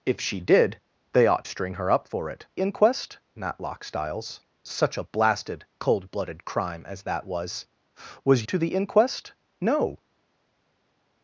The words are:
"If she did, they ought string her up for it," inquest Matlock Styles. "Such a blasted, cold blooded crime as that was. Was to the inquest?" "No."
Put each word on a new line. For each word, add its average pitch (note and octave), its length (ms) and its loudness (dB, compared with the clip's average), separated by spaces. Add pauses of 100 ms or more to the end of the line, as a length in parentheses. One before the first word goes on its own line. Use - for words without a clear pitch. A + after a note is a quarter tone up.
"If B2 160 0
she - 200 -6
did, G#2+ 420 4 (320)
they B2 140 8
ought - 200 2
string F#2 300 -6
her F#2 180 0
up - 160 0
for E2 240 -4
it," - 160 -14 (120)
inquest G3+ 640 0 (120)
Matlock F2+ 480 -8
Styles. D#2 600 -8 (200)
"Such - 360 -2
a F#2+ 100 -8
blasted, G#2 560 0 (160)
cold G2+ 320 0
blooded F2 320 -6
crime F2 400 -6
as F#2+ 200 -12
that F2 220 -4
was. F2+ 380 -6 (580)
Was B2+ 240 4
to E3+ 160 -4
the E3 160 0
inquest?" G3+ 640 0 (240)
"No." F3 400 -2 (1200)